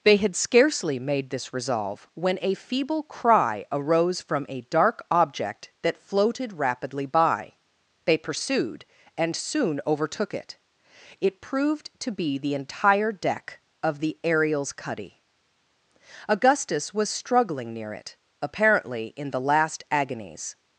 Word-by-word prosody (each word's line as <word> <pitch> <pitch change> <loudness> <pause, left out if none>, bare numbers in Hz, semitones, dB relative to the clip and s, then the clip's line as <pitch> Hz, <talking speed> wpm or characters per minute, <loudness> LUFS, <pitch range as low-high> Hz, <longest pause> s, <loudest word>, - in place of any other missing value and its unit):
They 210 -1 +9
had 205 -3 0
scarcely 240 - +4
made 135 +1 -2
this 130 -2 -7
resolve 105 -5 -4
when 185 +3 0
a 190 +1 0
feeble 280 +8 -3
cry 230 -6 +3
arose 165 +5 +2
from 145 -3 -3
a 130 -3 -9
dark 165 - +3
object 165 -4 +1
that 170 - 0
floated 220 +4 0
rapidly 140 -2 -3
by. 165 +4 +2 0.5
They - - +5
pursued - - -3 0.3
and 165 0 -1
soon 235 - -1
overtook 155 +7 -2
it. - - -9 0.6
It 195 0 0
proved 295 +3 -2
to 255 - -4
be 160 -10 -3
the 145 0 -2
entire 200 +10 +3
deck 195 - -4 0.2
of 155 -2 -1
the 155 0 -3
Ariel's 155 -3 +1
cuddy. - - -10 1.1
Augustus 215 - +3
was 215 -1 0
struggling 160 - 0
near 110 -2 -9
it, - - -12 0.3
apparently 125 - +2
in 140 -1 -8
the 130 - -2
last 155 +3 +2
agonies. 130 -8 -3
160 Hz, 135 wpm, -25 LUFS, 140-210 Hz, 1.1 s, They